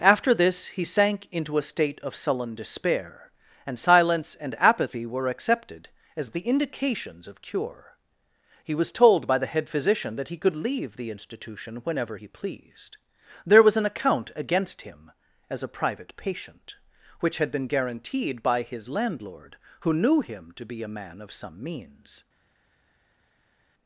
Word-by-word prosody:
After 205 +7 +7
this 180 -3 +4
he 180 - -4
sank 205 +2 +4
into 155 -3 -2
a 145 - +2
state 150 -3 0
of 135 - -7
sullen 125 -3 0
despair, 110 -2 -1 0.4
and 130 -3 -6
silence 170 +2 +6
and 145 -3 -8
apathy 130 - +3
were 130 +3 -4
accepted 230 - 0 0.3
as 145 -8 -3
the 170 - -5
indications 250 - -2
of 100 - -18
cure. - - -7 0.7
He 155 - -4
was 165 +2 +1
told 225 -8 +6
by 130 0 +4
the 130 - -2
head 155 +1 -3
physician 155 - 0
that 135 - -6
he 170 - -9
could 185 0 +1
leave 255 - -4
the 120 -3 -8
institution 110 +2 -11
whenever 120 -5 -4
he 105 0 -14
pleased. - - -10 0.5
There 220 +2 +10
was 215 0 +6
an 215 -1 +1
account 265 +6 0
against 180 +5 -1
him 80 +2 -18 0.4
as - - -3
a - - -8
private - - -5
patient, - - -9 0.4
which 170 -1 0
had 155 -2 0
been 135 -3 -4
guaranteed 130 - -3
by 120 0 +2
his 120 -2 -8
landlord, 160 - -6 0.2
who 165 - 0
knew 265 - +3
him 95 - -10
to 120 - -13
be 115 0 -9
a - - -9
man 100 -3 -12
of 105 -1 -15
some 85 +8 -4
means. 145 - -9
150 Hz, 160 wpm, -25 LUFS, 120-190 Hz, 0.7 s, There